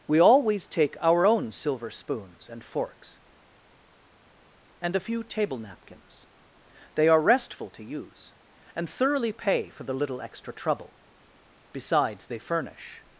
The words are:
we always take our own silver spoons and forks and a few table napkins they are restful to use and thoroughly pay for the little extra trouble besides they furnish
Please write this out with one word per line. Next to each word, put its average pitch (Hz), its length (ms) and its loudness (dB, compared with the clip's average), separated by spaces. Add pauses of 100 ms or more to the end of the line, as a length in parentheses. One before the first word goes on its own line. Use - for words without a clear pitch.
we 156 120 4
always 214 480 6
take 151 320 0
our 175 280 4
own 196 260 2
silver 120 380 -2
spoons 101 600 -8
and 117 140 -14
forks - 560 -6 (1600)
and 175 140 -4
a 185 100 0
few 233 180 -4
table 175 360 -4
napkins - 680 -14 (680)
they 156 120 4
are 160 140 6
restful 165 480 2
to - 160 -16
use 117 480 -12 (420)
and 175 140 -6
thoroughly 262 420 -2
pay 147 380 -2
for - 160 -14
the 131 80 -4
little 131 280 -4
extra - 320 -12
trouble - 460 -6 (720)
besides 127 560 0
they 120 120 -8
furnish - 680 -8 (140)